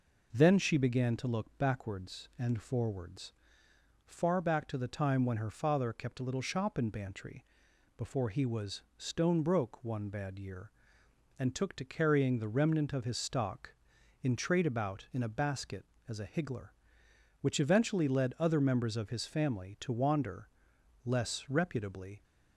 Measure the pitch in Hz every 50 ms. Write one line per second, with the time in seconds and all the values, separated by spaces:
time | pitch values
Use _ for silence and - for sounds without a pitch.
0 | _ _ _ _ _ _ - 113 151 175 196 190 - - 170 143 131 127 120 131
1 | 123 120 117 - - 123 117 110 104 - _ _ 143 135 127 - - 113 101 95
2 | 92 92 - - - - _ - 123 120 120 107 - - 131 123 117 113 101 95
3 | 85 85 92 - - - _ _ _ _ _ _ _ _ _ _ _ _ _ _
4 | _ - - - - 170 175 185 165 170 160 151 - - - 131 123 120 - -
5 | 151 139 135 131 127 120 120 110 110 107 - - - 156 147 139 127 117 110 -
6 | - 117 - - 127 127 127 131 123 - - 185 196 208 _ 156 123 110 101 104
7 | 101 95 98 - - - - - _ _ _ _ _ _ _ _ _ _ _ -
8 | 117 - - 139 123 113 92 143 135 120 113 113 104 98 - - - _ _ _
9 | - - - - 165 170 175 165 147 160 190 175 127 - - - - 113 110 104
10 | 104 101 101 104 98 95 95 101 98 95 92 92 101 104 _ _ _ _ _ _
11 | _ _ _ _ _ _ _ - 135 127 - - 202 185 - - 135 _ - -
12 | 160 156 151 143 135 127 127 113 110 107 104 135 151 160 160 156 151 135 143 135
13 | 110 127 110 - - - - 135 110 95 - - - - - _ _ _ _ _
14 | _ _ _ _ - 131 123 - - - 180 180 180 147 117 117 107 98 98 -
15 | - - - 131 120 113 107 143 143 147 139 123 - - 101 92 - _ _ _
16 | _ - 113 101 104 - - 170 151 135 127 - - - _ _ _ _ _ _
17 | _ _ - _ _ _ _ _ - 139 - - 147 131 185 220 226 - 220 185
18 | 156 139 131 135 131 123 - - 160 170 160 151 139 135 127 123 117 117 104 117
19 | 107 - 120 110 - - - 156 151 147 117 95 92 95 104 _ - - 120 113
20 | 131 143 151 151 120 101 90 98 104 - _ _ _ _ _ _ _ _ _ _
21 | _ 120 123 123 110 - - - - - 131 156 175 175 - 120 101 98 95 95
22 | 92 95 104 104 _ _ _ _ _ _ _